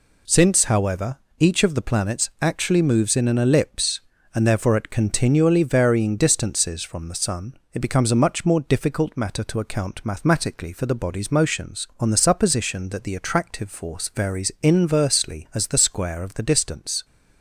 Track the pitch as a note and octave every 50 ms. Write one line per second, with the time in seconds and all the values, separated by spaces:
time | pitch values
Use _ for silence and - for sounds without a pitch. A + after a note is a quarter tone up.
0 | _ _ _ _ _ - - - E3 G3 F#3+ - - - A#2 G#2 G2 G2 F#2 F2+
1 | G2 A#2 C3+ _ _ _ _ _ D3+ F3+ F#3 - - F#3 D3+ B2+ - - B2 A2
2 | G2 G2 A#2 - - - _ _ C#3+ D#3+ E3+ - - - F3+ F3 E3 D3 A#2+ A2+
3 | A2 G#2 - C3 B2 A#2+ A#2+ A#2+ A#2+ B2 D3 D3+ - _ _ - - - - -
4 | _ _ _ _ _ _ - - A2+ A#2 A2+ G#2 - B2+ A2 G#2+ - - - A#2+
5 | A2 G2+ - - B2 B2 C#3+ D#3 D#3+ E3 E3+ E3+ E3 C3 - B2+ B2 A#2+ A#2+ A#2
6 | A2 G#2+ G#2+ G2+ D#3+ D#3 - - - G2+ - - - F2+ E2 E2 - - - F2
7 | E2 E2 F#2 - - - F#2 F2 F#2 B2 - - _ _ _ B2+ B2 - - C3+
8 | B2 A2 A#2+ A#2 C#3 E3+ - - - E3+ E3 D#3+ C#3 _ C#3+ - - D3+ - -
9 | D#3 D3+ - - A2+ F#2+ - - A2 - - A2+ G#2+ _ - G#2+ F#2+ F#2 - -
10 | - A2 G2+ - - D3+ E3 - - G#2 - - F2 E2 F2 - C3 B2 C3 A#2
11 | G2 F2 E2+ G2 G2+ - C#3+ D3+ D#3+ - - - E2+ E2+ - - - - _ -
12 | A#2+ A2+ A2 - - E3+ F3+ - - F#3 - A#2+ - - - F#2+ F#2 F#2 G2+ F#2+
13 | - G2+ F#2+ F2+ - - - E3+ E3+ - - - A2 G2+ - - - E2 - F#2
14 | - - _ - G2+ G2 F#2+ F#2 F#2+ - - _ - D3+ E3+ F#3 F3+ D#3 D#3 D3+
15 | D3 C#3 - - - - - D#2 D#2 _ - A2+ - - - - - - - -
16 | F#2 F2 E2 E2+ F2+ F#2+ - - A2 C3+ D3+ C#3+ - - D#2+ C2+ _ - - -
17 | - _ _ _ _ _ _ _